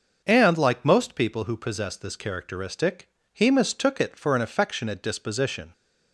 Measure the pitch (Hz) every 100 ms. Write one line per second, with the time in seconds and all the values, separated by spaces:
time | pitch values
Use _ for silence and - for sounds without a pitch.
0 | _ _ - 240 208 165 139 123 143 208
1 | - - 110 113 104 113 123 107 98 -
2 | 98 - 110 92 - 92 95 - 170 185
3 | - _ _ - 226 269 196 - 269 269
4 | 110 - 151 127 113 - 202 - 113 98
5 | 110 - - 107 135 - 82 _ _ _
6 | _